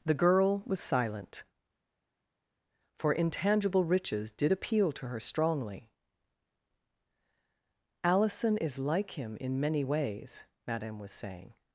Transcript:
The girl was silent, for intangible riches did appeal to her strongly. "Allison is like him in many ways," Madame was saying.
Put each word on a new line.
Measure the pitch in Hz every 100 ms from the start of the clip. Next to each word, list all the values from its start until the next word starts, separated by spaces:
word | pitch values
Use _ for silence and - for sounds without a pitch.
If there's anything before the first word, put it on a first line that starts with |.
The | -
girl | 143 175 190 190 202
was | 202 190
silent, | - 131 117 104 - - - _ _ _ _ _ _ _ _ _ _ _ _ _ _ _
for | 151
intangible | 147 165 - 190 214 196 190
riches | 165 185 - 107 107
did | - 147
appeal | 190 - 214 185
to | - 123
her | 123
strongly. | - - 160 156 110 101 113 _ _ _ _ _ _ _ _ _ _ _ _ _ _ _ _ _ _ _ _ _
"Allison | 175 185 214 - 226 214
is | 156 131
like | 135 170 202
him | - 113 110
in | 131 131
many | 147 156
ways," | 131 151 131 104 - - - _ -
Madame | 113 110 107
was | 101
saying. | - 104 90 87 - _